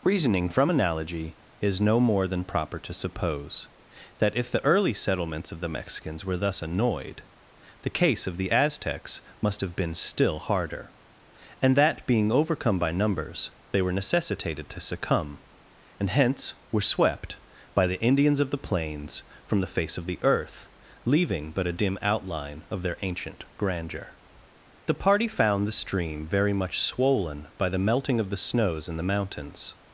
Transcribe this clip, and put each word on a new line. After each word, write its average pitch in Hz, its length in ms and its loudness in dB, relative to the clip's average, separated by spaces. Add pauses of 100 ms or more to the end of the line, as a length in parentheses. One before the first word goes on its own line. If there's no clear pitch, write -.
Reasoning 127 460 2
from 139 220 2
analogy, 82 680 -2 (240)
is 98 220 0
no 110 180 4
more 104 260 4
than 90 200 -2
proper 80 340 -4
to - 140 -10
suppose, 78 760 -4 (520)
that 107 140 2
if 120 160 -2
the - 140 -2
early 170 300 4
settlements 85 580 -2
of 82 80 -10
the 85 80 -4
Mexicans 78 560 -8
were 92 140 -2
thus 98 240 -2
annoyed, 85 640 -2 (580)
the - 80 -4
case 156 360 2
of 85 120 -4
the 95 120 0
Aztecs 117 680 -2 (220)
must - 180 0
have 90 160 -4
been 82 180 -2
still 85 460 0
harder, 87 540 -4 (680)
and 131 140 6
that 147 320 2
being 110 240 4
overcome 131 480 2
by 82 120 2
numbers, 92 600 -2 (200)
they 98 100 2
were 92 100 2
necessitated 90 760 -2
to 78 100 -10
succumb; 82 640 -2 (560)
and 98 100 0
hence, 127 440 2 (180)
were 107 80 2
swept, - 560 0 (380)
by 95 120 6
the 90 160 0
Indians 139 380 4
of 135 120 0
the 143 60 -2
plains, 78 680 -4 (220)
from 104 140 2
the 92 80 0
face - 300 -2
of 85 80 -6
the 87 180 -4
earth, 113 460 -2 (340)
leaving 117 480 0
but 87 160 0
a 87 60 0
dim 95 280 0
outline 82 680 -4
of 92 140 -6
their 87 180 -2
ancient 87 420 -6 (140)
grandeur. 82 600 -4 (680)
The 160 80 0
party 208 340 2
found 104 400 2
the 110 60 -2
stream 78 520 -2
very 101 280 2
much 95 260 -2
swollen 92 760 0
by 95 100 0
the 92 100 0
melting 117 400 2
of 101 120 0
the 98 80 -4
snows 90 500 0
in 82 80 -4
the 82 80 -2
mountains. 95 720 -4 (180)